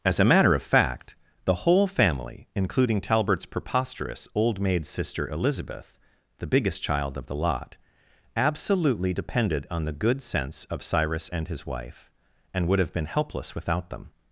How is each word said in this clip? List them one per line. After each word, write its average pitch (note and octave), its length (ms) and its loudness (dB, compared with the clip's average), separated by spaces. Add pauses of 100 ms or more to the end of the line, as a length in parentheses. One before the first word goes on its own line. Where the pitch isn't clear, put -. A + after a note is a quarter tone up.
As F#2+ 160 2
a - 60 8
matter C3 300 6
of C#2 80 -2
fact, F2 520 0 (300)
the - 220 2
whole F#3 180 6
family, C#2+ 680 0
including G#2+ 460 2
Talbert's G#2 440 0
preposterous - 880 -4
old A2 260 0
maid F#2 280 0
sister - 420 -4
Elizabeth E2 720 -4 (400)
(the - 80 -6
biggest A#2 340 0
child C#2 380 -2
of B1 80 -12
the D2+ 80 -6
lot), D2+ 420 -4 (580)
absolutely C3+ 800 0
depended F2 580 -2
on E2 140 -2
the D2 160 -4
good B2 240 0
sense C#2+ 460 -4
of D#2 140 -4
Cyrus D#2+ 460 0
and E2 180 -2
his E2 180 -6
wife, B1 460 -10 (420)
and F2+ 140 0
would F#2+ 100 4
have F2+ 160 2
been D#2 140 0
helpless - 480 -4
without E2+ 340 -2
them. G#1 220 -10 (200)